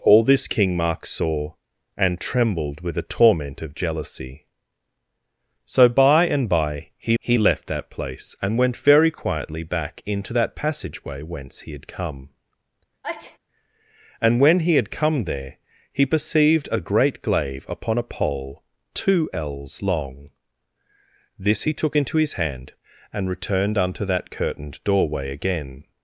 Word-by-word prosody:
All 110 +2 +8
this 135 +3 +5
King 95 -4 +1
Mark 85 -1 -1
saw 75 -1 0 0.4
and 90 -2 +1
trembled 85 - -1
with 85 -3 -5
a - - -1
torment 80 -12 +3
of 80 -2 -8
jealousy. 75 -5 -5 1.2
So 125 -1 +6
by 135 +7 +5
and 140 -9 0
by 75 -4 -1
he 115 0 +1
he 120 0 +1
left 110 - +2
that - - -5
place - - -5
and 105 +5 -1
went 125 -1 +2
very 150 +3 +6
quietly 80 - -5
back 80 -3 -5
into 100 +2 -4
that 115 -1 +1
passageway 75 - -4
whence 75 -5 -7
he - - -12
had 75 0 -12
come. 70 -7 -8 1.9
And 115 +2 +3
when 160 +6 +6
he 165 -1 +2
had 115 -4 +1
come 155 -2 0
there 70 - -6 0.3
he 140 0 +3
perceived 155 +1 +4
a - - +1
great - - +1
glaive 70 -2 -2
upon 110 +1 -3
a - - +1
pole 70 -9 -5 0.3
two 180 -5 +2
ells 70 -1 -6
long. 70 -7 -3 1.1
This 105 +3 +3
he 155 - 0
took 150 0 0
into 145 +1 +1
his 155 -2 +3
hand 70 -7 -4 0.4
and 95 -2 -3
returned 95 +3 -1
unto 95 +1 -1
that 95 -2 -2
curtained 75 -1 -5
doorway 75 -9 0
again. 70 -3 -4
95 Hz, 145 wpm, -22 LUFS, 75-125 Hz, 1.9 s, All